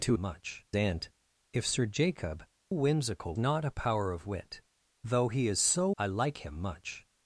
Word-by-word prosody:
to 120 - +4
much 100 -1 -7
aunt, 100 -5 +1 0.4
"if - - 0
Sir 125 - +3
Jacob 100 - -1 0.2
whimsical 145 - 0
not 145 +7 +1
a 140 - 0
power 110 -7 0
of 85 +1 -7
wit; 100 -4 -7 0.4
though 125 +1 +3
he 125 -1 +1
is 95 -3 +1
so. 185 - +6
I - - +1
like 125 +10 -1
him 75 +2 -11
much." 95 +1 -7
115 Hz, 165 wpm, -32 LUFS, 95-140 Hz, 0.4 s, so